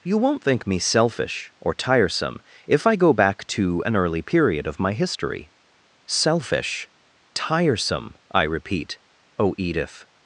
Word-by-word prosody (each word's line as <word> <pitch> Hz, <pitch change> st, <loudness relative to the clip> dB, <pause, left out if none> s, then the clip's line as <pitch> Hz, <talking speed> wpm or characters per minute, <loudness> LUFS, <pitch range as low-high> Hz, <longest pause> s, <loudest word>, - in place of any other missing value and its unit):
You 195 Hz, +4 st, 0 dB
won't 275 Hz, +6 st, +1 dB
think 130 Hz, -4 st, +1 dB
me 95 Hz, -3 st, -1 dB
selfish 115 Hz, +5 st, +1 dB
or -, -, -2 dB
tiresome -, -, +1 dB, 0.3 s
if 150 Hz, +9 st, +3 dB
I 225 Hz, -, +6 dB
go 175 Hz, -6 st, +6 dB
back 100 Hz, -3 st, +2 dB
to 90 Hz, -5 st, -1 dB
an 115 Hz, -, 0 dB
early 85 Hz, -4 st, 0 dB
period 115 Hz, -, +2 dB
of 80 Hz, -1 st, -7 dB
my 95 Hz, +1 st, 0 dB
history?" 180 Hz, -, -4 dB, 0.6 s
"Selfish! -, -, 0 dB, 0.5 s
tiresome!" 155 Hz, -, 0 dB, 0.2 s
I -, -, +4 dB
repeat, 75 Hz, -1 st, -4 dB, 0.4 s
"oh, -, -, +2 dB
Edith!" 85 Hz, -3 st, -5 dB
110 Hz, 140 wpm, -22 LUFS, -, 0.6 s, I